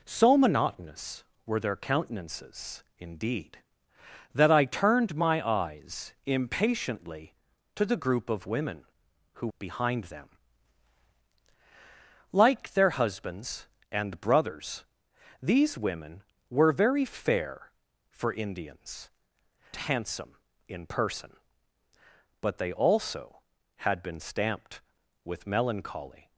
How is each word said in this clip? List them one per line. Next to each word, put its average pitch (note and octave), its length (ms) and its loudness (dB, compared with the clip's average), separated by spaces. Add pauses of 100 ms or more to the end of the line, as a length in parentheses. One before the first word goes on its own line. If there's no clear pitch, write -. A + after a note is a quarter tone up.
So B3+ 320 6
monotonous C3 840 0 (220)
were A2 140 0
their G2+ 160 0
countenances, - 1080 -4 (140)
indeed, F2 600 -6 (760)
that D3+ 180 6
I D3+ 140 8
turned G#3+ 500 2
my D#3+ 320 2
eyes D#2+ 680 -4 (120)
impatiently B2+ 1080 -2 (400)
to G#3 100 2
the G3 120 0
group B2+ 320 0
of G#2 180 -2
women G#2+ 380 -4 (480)
who - 140 -6 (120)
behind A#2+ 460 -4
them. D2+ 240 -16 (2000)
Like A3+ 420 4
their F#3+ 160 6
husbands G#2 760 -4 (240)
and G#2 300 -4
brothers, A#2 640 0 (560)
these C4 380 2
women F2 440 -4 (280)
were D3+ 220 4
very B3+ 320 2
fair - 680 -2 (400)
for - 220 -4
Indians, F#2 760 -10 (640)
handsome - 600 -4 (320)
in F2 180 -10
person, - 500 -4 (1040)
but G2+ 180 -2
they F2+ 140 -2
also G#2+ 680 0 (380)
had F#2+ 240 0
been E2 180 -8
stamped - 600 -4 (460)
with F2 200 -8
melancholy. G2 920 -4